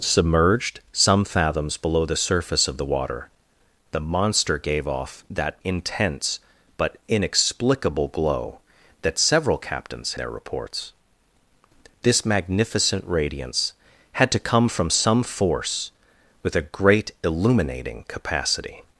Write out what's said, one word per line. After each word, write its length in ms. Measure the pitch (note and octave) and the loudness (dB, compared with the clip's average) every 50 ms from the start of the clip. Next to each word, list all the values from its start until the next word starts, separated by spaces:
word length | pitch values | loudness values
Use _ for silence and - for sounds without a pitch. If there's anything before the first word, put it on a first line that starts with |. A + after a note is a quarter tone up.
| - | -2
Submerged 760 | - - G2+ E2+ E2 E2 E2 E2 F2+ G#2 B2 - - - - _ _ | 2 2 4 4 4 4 4 6 4 4 2 -2 -6 -8 -10 _ _
some 320 | - - - G#2 G2 G2+ G2+ | 0 2 4 4 4 4 2
fathoms 540 | - - F#2+ D#2+ D#2 D2+ D#2 D2+ D2+ - | 2 0 2 2 2 0 -2 -4 -4 -6
below 300 | - - E2 D#2+ E2 D#2+ | -4 -2 0 2 2 2
the 80 | D2+ D#2 | 0 -2
surface 520 | - - - F#2+ F2 E2 - E2 D2+ - | -2 0 0 0 -2 0 -2 -2 0 0
of 100 | - C#2 | -2 -2
the 80 | C2+ C#2+ | -6 -4
water, 440 | C#2 C#2 C2+ C2+ B1+ B1 A#1+ - - _ _ _ _ _ _ _ _ _ _ _ _ | -2 -2 -2 -2 -4 -6 -10 -10 -16 _ _ _ _ _ _ _ _ _ _ _ _
the 80 | - D#2+ | -6 -6
monster 580 | D2+ D#2 E2 F2+ G2 G#2+ G2+ - - - D#2 | -4 -2 0 0 0 2 0 0 0 0 -2
gave 300 | C#2+ - D#2+ D2+ D2+ C2+ | -2 -2 -2 -2 -2 -2
off 360 | C#2+ C2+ C2 C2+ - - - - _ | -4 -4 -4 -6 -8 -12 -20 -16 _
that 280 | G2 - D2 D2+ - _ | -6 -4 -4 -4 -6 _
intense 800 | _ F#2+ F#2 F2 - - - - G#2+ F2+ - - - - - - _ _ _ _ _ _ _ - | _ -4 -4 -4 -4 -6 -2 0 0 0 0 -4 -6 -6 -6 -8 _ _ _ _ _ _ _ -2
but 180 | D#2+ E2 - - _ - | -2 -2 -2 -8 _ -2
inexplicable 1000 | A#2 G#2+ F#2 D#2+ - - - - - _ A#2 B2 C3+ - - F2+ D2 D2+ D2 C#2 | 0 0 0 0 0 0 0 0 -2 _ 0 0 0 2 0 -2 0 0 -2 -2
glow 520 | - F2 D#2 D2+ C#2+ B1 A#1 A1 - - _ _ _ _ _ - _ _ | -2 0 0 0 0 -2 -4 -8 -12 -16 _ _ _ _ _ -20 _ _
that 160 | - - - - | -4 -2 0 0
several 400 | - - - E3 D#3 A#2+ D#2+ - | 0 2 2 2 2 2 0 0
captains 560 | - - - B1+ - - A#1 A#1 A1+ - - | -2 -6 -8 -8 -8 -10 -14 -10 -8 -8 -8
their 120 | - B1 A#1+ | -6 -8 -8
reports. 600 | A1+ A1 _ - - C2 A1+ - - - - - _ _ _ _ _ _ _ _ _ _ _ _ _ _ _ _ _ _ _ - _ _ | -8 -10 _ -8 -8 -8 -8 -8 -10 -12 -12 -12 _ _ _ _ _ _ _ _ _ _ _ _ _ _ _ _ _ _ _ -20 _ _
This 240 | - A#2+ A#2+ - - | 2 4 4 4 2
magnificent 800 | A2 G#2 G2 F2 F2+ F#2+ G2+ A2+ - - G#2 - - - F#2+ - | 2 0 0 0 0 0 0 0 0 0 0 0 0 0 -2 -2
radiance 640 | - F2+ D#2+ D2+ D2 C#2+ C#2 C2 B1 - - - - - _ _ - _ _ _ _ - | 0 0 0 0 0 -2 -6 -8 -6 -4 -4 -4 -4 -8 _ _ -20 _ _ _ _ 0
had 160 | - C3 B2+ | 0 2 2
to 80 | - A2 | 2 -2
come 280 | - - - A#2 A#2+ | 0 2 4 4 4
from 220 | A2+ - - F2 E2 | 4 2 0 0 0
some 340 | - - - A2 A2+ B2 A#2 | 0 2 4 4 4 4 2
force 680 | - - - G2+ F2+ D2+ A#1+ - - - - - - _ _ _ _ _ _ _ _ _ _ - | -2 -2 0 0 0 0 0 -2 -6 -6 -6 -8 -10 _ _ _ _ _ _ _ _ _ _ -4
with 100 | F#2 - | 0 0
a 80 | F2 | 0
great 500 | D#2 - - - F#2+ G2 G#2 A2 G#2+ - - _ - | -2 -2 -6 4 6 6 6 6 2 -6 -12 _ -2
illuminating 800 | F2 D#2+ E2 F#2+ A#2 B2+ A2 D#2+ C2+ B1+ B1+ - - A1+ A1+ - | -2 0 2 2 4 4 4 2 0 -4 -6 -8 -8 -10 -10 -14
capacity. 760 | - - - _ - E2+ D2+ - - - - - - - - - _ _ | -12 -12 -10 _ -4 -4 -2 -2 -2 -4 -4 -6 -12 -14 -16 -20 _ _